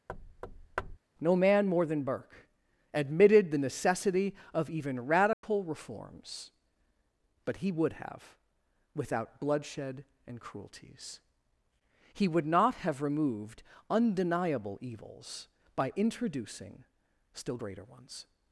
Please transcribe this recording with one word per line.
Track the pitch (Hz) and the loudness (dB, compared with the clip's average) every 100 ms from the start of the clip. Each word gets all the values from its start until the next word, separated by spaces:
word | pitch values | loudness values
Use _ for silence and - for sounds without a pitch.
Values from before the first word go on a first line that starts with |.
| - - - - - - - - - - _ _ | -14 -14 -14 -16 -18 -16 -8 -8 -8 -16 _ _
No | 156 | 2
man | 180 190 202 202 | 6 6 6 4
more | 175 | 2
than | 156 151 | 2 0
Burke | 135 107 - - _ _ _ _ _ | -2 -4 -6 -20 _ _ _ _ _
admitted | 151 139 160 208 214 175 | -4 -2 6 10 10 8
the | 147 | 0
necessity | 135 - 190 180 202 180 196 - - | 0 2 2 2 2 2 0 -6 -4
of | 165 147 | -2 -2
even | 160 139 127 123 | -4 -4 -4 2
radical | 165 208 - - 208 | 4 4 2 -2 -2
reforms, | 175 143 - 101 98 87 - - - _ _ _ _ _ _ _ _ _ | -2 -8 -8 -12 -12 -16 -16 -16 -16 _ _ _ _ _ _ _ _ _
but | - 113 | -8 -4
he | 196 | -4
would | 160 156 | 0 0
have | - - - - - _ _ _ _ _ | -2 -12 -14 -20 -20 _ _ _ _ _
without | 147 123 123 110 - | -8 -4 -4 -4 -6
bloodshed | 143 147 147 - 135 135 - _ | 0 0 -2 -8 -8 -10 -16 _
and | - 120 | -16 -14
cruelties. | - 104 104 - - - - - _ _ _ _ _ _ _ _ _ | -12 -14 -14 -18 -20 -18 -18 -18 _ _ _ _ _ _ _ _ _
He | - 196 | 0 2
would | 165 151 | 2 2
not | 170 233 - | 4 4 2
have | 185 135 | -4 -2
removed | 143 147 151 107 104 - - - _ | -2 0 0 -2 -8 -16 -20 -20 _
undeniable | 214 233 185 180 170 180 135 101 101 | 2 2 2 0 0 0 -2 -4 -8
evils | 127 113 113 110 - - - _ _ - | -10 -12 -16 -18 -14 -16 -16 _ _ -4
by | 135 - | -2 0
introducing | 220 - 240 139 104 - 95 - - _ _ _ _ | 0 0 -4 -4 -8 -12 -16 -18 -20 _ _ _ _
still | - - | -10 -8
greater | 123 107 95 | -6 -8 -10
ones. | 104 127 127 - - _ _ | -16 -20 -18 -18 -20 _ _